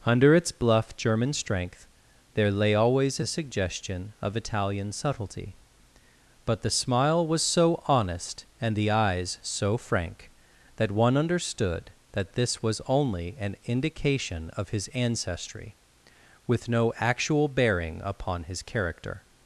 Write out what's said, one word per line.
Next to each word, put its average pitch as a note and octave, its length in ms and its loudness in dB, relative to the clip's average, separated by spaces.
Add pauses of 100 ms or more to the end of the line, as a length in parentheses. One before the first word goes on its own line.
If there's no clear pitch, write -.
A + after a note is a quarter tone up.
Under B2 300 8
its E3+ 180 4
bluff A2 460 2
German A#2 340 0
strength F#2 560 -4 (460)
there G#2 160 4
lay G#2 240 4
always C3 460 4
a A2+ 80 -2
suggestion G2+ 920 -4
of G#2 160 -4
Italian G2+ 560 -2
subtlety, G2 640 -6 (920)
but A2+ 180 0
the A2 80 0
smile D3 540 2
was D#3+ 180 0
so E3+ 440 2
honest, G2 580 0 (140)
and A2+ 160 0
the G#2 140 2
eyes F#2+ 540 0
so G#2 340 -2
frank, - 540 -4 (460)
that - 120 0
one A#2 280 4
understood D3 760 -2 (220)
that G2 200 -4
this - 300 -2
was A2 240 -2
only G#2 520 0
an G2+ 160 -4 (100)
indication B2+ 920 -2
of G2 120 -6
his G#2 260 -4
ancestry, A2+ 800 -4 (720)
with A#2 200 0
no A#2 300 2
actual D3 500 2
bearing F#2+ 560 0
upon F#2 420 -6
his F#2 180 -8
character. F2+ 580 -4 (240)